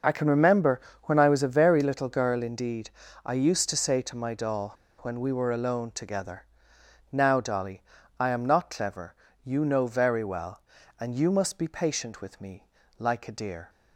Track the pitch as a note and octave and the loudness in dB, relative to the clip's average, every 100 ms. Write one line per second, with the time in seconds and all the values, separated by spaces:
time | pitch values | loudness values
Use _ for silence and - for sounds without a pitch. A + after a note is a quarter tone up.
0 | B2+ - D3+ C#3+ E3 G3+ D3+ B2+ - - | 0 2 2 6 6 6 4 0 -6 -16
1 | - D3+ D3 C#3+ C3+ C3 E3+ D#3+ C#3 C3+ | 0 4 6 4 2 4 6 6 2 -2
2 | C3 C3 B2 A#2+ A#2 A#2 A#2+ A2+ G#2+ - | -4 0 0 0 -4 -6 -6 -6 -10 -18
3 | - - - C3 C#3+ F3+ - D3 - B2+ | -20 -14 -6 0 2 2 0 -2 0 0
4 | B2 A#2+ A#2 A2+ A2 G#2+ G2+ - _ _ | -2 -8 -8 -4 -4 -4 -6 -12 _ _
5 | A#2+ A#2+ C3 B2+ B2 A#2+ B2 B2 A#2 - | -10 -4 -4 0 0 0 -2 -2 -6 -10
6 | G2+ G2+ F2+ F2 _ _ _ _ - _ | -6 -6 -6 -14 _ _ _ _ -20 _
7 | _ C#3 C3+ C3 A#2+ G2+ F#2+ F#2+ _ - | _ 0 2 2 0 -4 -4 -12 _ -20
8 | _ _ B2+ B2 B2 D#3+ - - G2+ F#2+ | _ _ -2 -2 2 2 2 -8 -6 -6
9 | F2 _ _ _ B2+ C3+ D3+ C#3 B2 A#2+ | -16 _ _ _ -6 -2 0 0 0 2
10 | B2 A#2 G#2 F2+ E2+ G2+ _ - - _ | 2 2 -2 -6 -8 -12 _ -20 -20 _
11 | A#2+ A#2+ E3 G3 F#3 - E3 - D#3+ - | -6 0 2 2 -2 -4 -8 -2 -2 -2
12 | A#2 G#2 F#2+ - G2 F#2 _ _ _ _ | -8 -12 -14 -12 -16 -16 _ _ _ _
13 | A#2 A#2+ - G#2+ G#2 E2+ F2 _ _ | -2 -2 -6 -8 -8 -8 -14 _ _